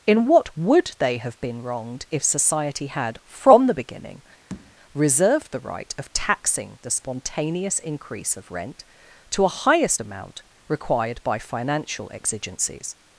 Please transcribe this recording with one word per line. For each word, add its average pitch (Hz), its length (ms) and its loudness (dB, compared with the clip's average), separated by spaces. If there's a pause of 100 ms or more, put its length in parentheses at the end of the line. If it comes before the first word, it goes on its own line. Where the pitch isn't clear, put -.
In 220 180 4
what 302 320 6
would 247 420 4
they 127 180 0
have 117 240 -8
been 120 200 -8
wronged 120 500 -8
if 147 120 -2
society 147 640 0
had, 120 400 -6
from 262 400 8
the 247 60 2
beginning, - 480 -10 (720)
reserved 175 600 2
the 127 80 -6
right - 360 -10
of - 160 -12
taxing - 720 0
the 123 80 -12
spontaneous 160 880 -4
increase 139 580 -6
of 92 140 -18
rent, 90 340 -10 (460)
to 196 140 2
a 190 40 4
highest 285 540 2
amount 101 440 -12 (240)
required 120 560 -2
by 117 160 -2
financial 127 760 -6
exigencies? - 840 -8 (220)